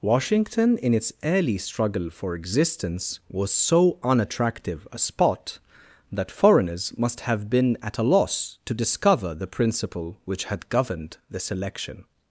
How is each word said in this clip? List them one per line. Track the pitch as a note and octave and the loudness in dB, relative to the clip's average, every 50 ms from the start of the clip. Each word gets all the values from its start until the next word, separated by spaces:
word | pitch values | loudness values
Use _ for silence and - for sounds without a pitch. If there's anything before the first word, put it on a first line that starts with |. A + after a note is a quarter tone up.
Washington, | - G2+ A#2 C3 - - G#3+ G#3+ G#3+ - - A3+ A3+ A#3+ A#3+ - | 2 2 2 2 2 2 2 2 2 0 0 2 2 4 2 2
in | - B2 A#2 | 2 2 2
its | A2 - - - _ - | 2 0 -4 -10 _ -4
early | D3+ F3 F#3+ F3+ C3+ G2+ F#2 | 0 0 2 2 0 -2 -2
struggle | - - - - A2+ G#2 G2+ G2 F2 E2 | -4 -8 -2 -2 -2 0 0 -2 -6 -6
for | - - - F#2 E2+ | -8 -8 -6 -6 -6
existence, | E2+ E2 F2+ G2 C3+ E3 D#3+ - - - E2+ E2+ F#2 - - - - _ _ | -6 -6 -2 0 0 0 0 -2 -4 -4 -4 -4 -4 -6 -8 -10 -12 _ _
was | - F#2 G2 G2 - | -4 -4 -2 -2 0
so | - - - E3 E3+ F3+ F3+ - - - | -2 2 4 4 4 4 4 2 0 0
unattractive | B2 C3 A#2+ G#2 - - - A#2+ A#2 - - - G2 E2+ D2+ - - | 2 2 2 2 0 -2 -2 -2 -2 -2 -4 -8 -8 -8 -8 -12 -16
a | - | -6
spot, | - - - - - F3+ C#3 F#2 - _ - - - _ _ - - - - - _ _ _ | -6 -6 -6 0 2 2 2 2 -2 _ -14 -16 -16 _ _ -20 -20 -20 -20 -20 _ _ _
that | - G2 F#2+ - | -6 -6 -6 -6
foreigners | - - - G#3+ G3+ C#3 F#2+ E2+ E2+ F2+ - - - | 0 6 6 8 8 8 4 2 -4 -6 -8 -8 -4
must | - A#2 A#2 - - | -2 -2 -2 -2 -6
have | - A#2+ A#2 G#2+ G#2 G#2 | -2 -2 -2 -2 -2 0
been | B2 B2+ B2+ B2 A#2 - - | 2 4 4 4 2 0 -4
at | A2 - - | -6 -4 -2
a | A2+ | 2
loss | B2 F3 G3 A2 F#2 - - - - - _ _ | 4 4 4 4 2 -2 -6 -6 -10 -12 _ _
to | - A#2 | -6 -4
discover | G#2+ A#2 - - - - G3+ G3 - F#2+ E2+ D#2+ | -2 -2 -2 -2 2 4 2 2 4 0 -6 -6
the | D#2+ F#2+ | -6 -8
principle | - - - A#2+ A2+ A2+ - - F#2 - F2+ E2 E2 F#2 _ _ | -8 -2 0 0 0 0 -2 -6 -6 -6 -8 -8 -8 -10 _ _
which | - F#2+ - - | -6 -6 -6 -4
had | - G#2 F2 - _ | -6 -6 -8 -6 _
governed | - B2 C3+ - F#2 D#2+ D#2 D#2+ - _ _ _ | 0 0 0 0 -4 -8 -8 -12 -14 _ _ _
the | F#2+ F#2+ | -10 -8
selection. | - - G2+ F#2 F#2 F#2+ - - - - - - - _ _ _ _ _ | -6 -4 -4 -4 -4 -6 -8 -10 -10 -10 -12 -14 -16 _ _ _ _ _